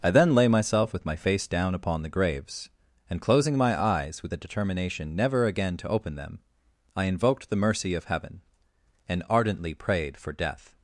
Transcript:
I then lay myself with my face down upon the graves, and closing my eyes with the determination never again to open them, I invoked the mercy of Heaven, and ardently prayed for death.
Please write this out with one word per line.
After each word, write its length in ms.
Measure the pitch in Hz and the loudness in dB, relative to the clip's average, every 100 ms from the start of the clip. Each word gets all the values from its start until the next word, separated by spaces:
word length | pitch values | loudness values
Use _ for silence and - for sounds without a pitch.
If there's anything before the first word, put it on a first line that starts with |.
I 60 | 90 | 6
then 240 | 110 175 | 6 6
lay 140 | 123 123 | 6 6
myself 460 | 110 107 107 110 | 4 2 0 0
with 120 | 90 | -2
my 100 | 80 | -6
face 320 | 78 95 95 - | -2 0 0 0
down 280 | 87 92 | -2 0
upon 260 | 90 90 80 | -2 -2 -4
the 80 | 80 | -4
graves, 600 | 90 92 69 - - - _ _ _ _ | 0 0 0 -8 -16 -16 _ _ _ _
and 120 | 90 | -4
closing 340 | - 135 147 | 2 2 4
my 240 | 139 123 85 | 2 2 2
eyes 440 | 107 87 73 - | 0 0 -2 -8
with 80 | 85 | -8
the 80 | 82 | -8
determination 760 | - - 101 90 90 - 76 | -6 -4 -2 -2 -4 -4 -6
never 320 | 82 127 131 117 | -2 0 2 0
again 300 | 92 95 87 | 0 -2 -4
to 100 | - | -2
open 280 | 110 - 71 | -2 -4 -10
them, 240 | 71 - _ _ _ _ _ - | -10 -14 _ _ _ _ _ -2
I 80 | |
invoked 460 | 95 92 120 135 - | 0 2 2 0 -2
the 60 | 104 | 0
mercy 380 | 104 104 95 | 2 0 -2
of 120 | 85 - | -4 -2
Heaven, 360 | 82 78 92 _ _ _ _ _ _ - | -6 -6 -18 _ _ _ _ _ _ -6
and 160 | 90 - | -6 0
ardently 460 | 113 107 92 85 | 2 2 -2 -6
prayed 420 | 76 - 92 73 - | -6 -2 -2 -2 -8
for 160 | - | -12
death. 440 | 73 82 - - _ | -4 -6 -6 -18 _